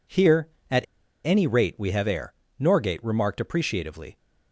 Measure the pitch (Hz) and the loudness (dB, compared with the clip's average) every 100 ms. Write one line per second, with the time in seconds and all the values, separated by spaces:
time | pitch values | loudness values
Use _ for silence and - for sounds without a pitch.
0 | _ - 185 160 156 _ _ 131 - _ | _ 2 4 4 0 _ _ -2 -2 _
1 | _ _ 156 202 156 120 92 - 98 98 | _ _ 0 2 2 2 0 -2 -4 -2
2 | 104 87 113 _ _ _ 143 190 104 82 | -2 -4 -6 _ _ _ 0 2 0 -4
3 | 113 110 104 - 92 170 156 98 78 80 | -4 -2 -2 -4 -4 -4 -2 -6 -8 -12
4 | 71 - _ _ _ | -18 -20 _ _ _